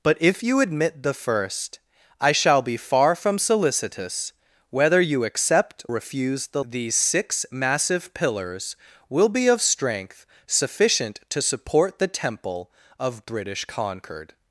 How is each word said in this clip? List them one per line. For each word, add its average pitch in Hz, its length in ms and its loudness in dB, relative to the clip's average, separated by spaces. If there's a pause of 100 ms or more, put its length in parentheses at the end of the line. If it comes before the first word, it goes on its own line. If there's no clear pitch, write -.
But 156 160 2
if 180 220 2
you 254 180 0
admit 156 440 -2
the 143 100 0
first, - 680 -4 (400)
I 143 120 4
shall 147 300 4
be 120 160 -4
far 139 380 2
from 202 220 -2
solicitous 151 960 -2 (380)
whether 156 300 4
you 143 240 0
accept - 640 0
refuse 131 580 -4
the 143 180 -4
these 117 320 -4
six - 560 0
massive 135 640 -2
pillars 98 640 -4 (340)
will 175 180 4
be 247 200 2
of 233 120 4
strength - 680 -2 (200)
sufficient - 760 0 (100)
to 147 120 -2
support 156 560 0
the 190 100 0
temple 98 640 -6 (280)
of 123 280 -6
British 98 400 -6
concord. 92 680 -8 (160)